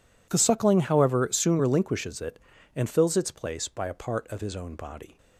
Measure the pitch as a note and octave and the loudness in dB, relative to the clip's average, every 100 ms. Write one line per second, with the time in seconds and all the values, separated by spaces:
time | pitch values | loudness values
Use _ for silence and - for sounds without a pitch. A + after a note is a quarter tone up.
0 | _ _ _ - - A3+ G#3+ G3 C3+ D3+ | _ _ _ 0 2 4 4 4 4 4
1 | C3+ B2+ C3 - E3+ E3 C3 D3 F#3+ G#2 | 4 2 0 0 0 2 2 2 0 -4
2 | F#2 E2+ D#2+ - _ - _ - A#2 - | -6 -8 -10 -10 _ -20 _ -6 0 2
3 | E3+ F#3 F3+ - - E2 - - F#2 - | 2 2 -4 -8 -8 -8 -8 -6 -8 -6
4 | - A2+ - G#2 G#2 F#2 F2 D#2 D2+ D2+ | -6 -6 -6 -8 -6 -8 -10 -12 -12 -14
5 | - _ _ | -18 _ _